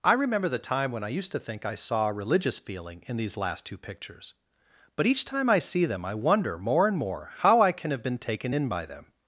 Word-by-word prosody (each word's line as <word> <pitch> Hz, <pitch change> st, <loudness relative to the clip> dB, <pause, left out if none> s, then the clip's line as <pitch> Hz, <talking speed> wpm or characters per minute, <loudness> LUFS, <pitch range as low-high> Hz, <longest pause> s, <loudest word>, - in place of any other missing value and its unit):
I -, -, +7 dB
remember 225 Hz, -8 st, +1 dB
the 125 Hz, -, -1 dB
time 130 Hz, +3 st, -2 dB
when 115 Hz, -3 st, -6 dB
I 105 Hz, -, -5 dB
used 185 Hz, +7 st, -4 dB
to -, -, -2 dB
think 110 Hz, -2 st, -10 dB
I 105 Hz, 0 st, -4 dB
saw 110 Hz, +1 st, -1 dB
a 105 Hz, -, -2 dB
religious 120 Hz, -, +1 dB
feeling 85 Hz, -3 st, -12 dB
in 120 Hz, -, -6 dB
these 110 Hz, -4 st, -4 dB
last -, -, -4 dB
two -, -, -9 dB
pictures, -, -, -12 dB, 0.6 s
but -, -, +1 dB
each 265 Hz, +3 st, +4 dB
time 270 Hz, -1 st, -1 dB
I 225 Hz, -, +6 dB
see 180 Hz, -1 st, +1 dB
them 95 Hz, -, -5 dB
I 95 Hz, +3 st, -5 dB
wonder 145 Hz, -, +2 dB
more 115 Hz, -, +3 dB
and 210 Hz, -3 st, 0 dB
more 100 Hz, -, -5 dB
how 230 Hz, 0 st, +7 dB
I 190 Hz, -, +7 dB
can 160 Hz, -3 st, -6 dB
have 135 Hz, -4 st, -3 dB
been 125 Hz, +1 st, -3 dB
taken 125 Hz, +2 st, -4 dB
in 145 Hz, -2 st, 0 dB
by 85 Hz, -5 st, -4 dB
them. -, -, -16 dB
125 Hz, 250 wpm, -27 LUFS, -, 0.6 s, I